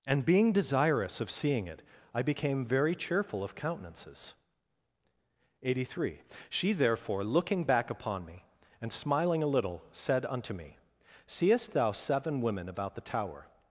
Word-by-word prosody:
And 135 Hz, -1 st, +2 dB
being 205 Hz, +7 st, +7 dB
desirous 155 Hz, -7 st, +2 dB
of -, -, -3 dB
seeing 135 Hz, -, 0 dB
it, 80 Hz, -2 st, -13 dB, 0.3 s
I 120 Hz, -, 0 dB
became 140 Hz, -1 st, 0 dB
very 135 Hz, +8 st, +3 dB
cheerful 170 Hz, -, -1 dB
of 100 Hz, -1 st, -8 dB
countenances. 150 Hz, -, -8 dB, 1.3 s
Eighty 130 Hz, 0 st, -1 dB
three -, -, -3 dB, 0.3 s
She 195 Hz, +4 st, +2 dB
therefore 115 Hz, -, +1 dB
looking 175 Hz, -, +1 dB
back 120 Hz, -6 st, +3 dB
upon 95 Hz, -5 st, -5 dB
me, 85 Hz, +3 st, -18 dB, 0.4 s
and 115 Hz, 0 st, -6 dB
smiling 155 Hz, +2 st, +1 dB
a -, -, +2 dB
little, 90 Hz, -, 0 dB
said 130 Hz, -2 st, 0 dB
unto 120 Hz, -5 st, -5 dB
me, 80 Hz, -6 st, -14 dB, 0.5 s
Seest 220 Hz, +4 st, +3 dB
thou 110 Hz, -, +3 dB
seven 140 Hz, +6 st, -1 dB
women 100 Hz, -7 st, -2 dB
about 95 Hz, +1 st, -6 dB
the -, -, -9 dB
tower? -, -, -5 dB
135 Hz, 150 wpm, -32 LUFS, 105-160 Hz, 1.3 s, being